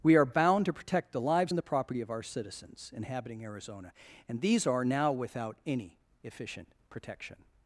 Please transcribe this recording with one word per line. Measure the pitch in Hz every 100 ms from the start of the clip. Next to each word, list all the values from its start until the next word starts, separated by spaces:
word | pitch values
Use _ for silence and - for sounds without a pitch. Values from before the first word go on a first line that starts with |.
We | 156
are | 160
bound | 135 160 170 196
to | 185
protect | 147 - 180 -
the | 127
lives | 123 170 180
and | 175
the |
property | - 139 127 123
of | 113
our | 113
citizens | - - 101 - - - -
inhabiting | 120 107 127 120 113
Arizona, | 110 104 - 98 90 - - - -
and | 117
these | 185 233 147
are | 127
now | 127 139 147
without | 127 120 127 110 107
any | - 131 92 _ _ _
efficient | 113 - 113 - 85 _ _
protection. | - - 98 - 92 - _